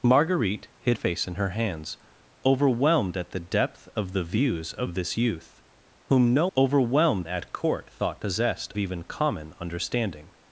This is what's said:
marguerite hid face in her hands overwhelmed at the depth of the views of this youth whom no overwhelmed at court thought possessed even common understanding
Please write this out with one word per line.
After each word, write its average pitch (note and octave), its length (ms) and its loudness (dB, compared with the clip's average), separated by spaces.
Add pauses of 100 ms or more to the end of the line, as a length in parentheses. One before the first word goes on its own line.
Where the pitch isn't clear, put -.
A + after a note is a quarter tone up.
marguerite B2+ 640 2 (100)
hid A#2+ 180 0
face F2+ 340 -2
in F2 80 -6
her F#2+ 160 -2
hands F2+ 460 -4 (480)
overwhelmed C3 720 2
at F2+ 140 -6
the F#2 80 -6
depth G#2 560 -2
of F#2+ 180 -4
the F#2+ 100 0
views F2+ 500 -2
of F2 220 -6
this F2+ 220 -4
youth A#2 440 -4 (440)
whom B2 280 4
no D3+ 240 4
overwhelmed C3 720 2
at F2 260 -6
court B2+ 380 -2
thought F2 300 -4
possessed G#2 580 -2
even F2+ 260 -2
common E2 560 -4
understanding F2 720 -4 (220)